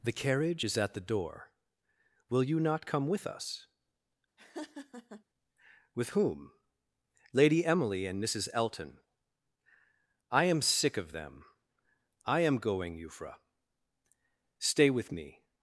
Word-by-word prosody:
"The 120 - -1
carriage 140 +6 -1
is 110 +1 -1
at 100 -1 -1
the 105 - -8
door. 90 - -6 0.8
Will 125 +1 +2
you 155 +5 0
not 160 0 0
come 145 -2 -2
with 200 +5 -2
us?" 395 - -8 2.3
"With 120 +2 -4
whom?" 70 - -1 0.8
"Lady 155 +6 +6
Emily 135 - +1
and 95 +1 -6
Missus 110 -2 -2
Elton." 115 -2 -4 1.3
"I 175 - +5
am 170 -4 +3
sick 140 -1 +3
of 80 -6 -8
them." 70 -4 -13 0.8
"I 165 - +2
am 150 -6 +3
going, 90 -6 -4
Euphra." 80 -1 -14 1.2
"Stay 145 -2 +5
with 120 -4 -3
me." 80 -4 -12
125 Hz, 120 wpm, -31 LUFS, 95-155 Hz, 2.3 s, Lady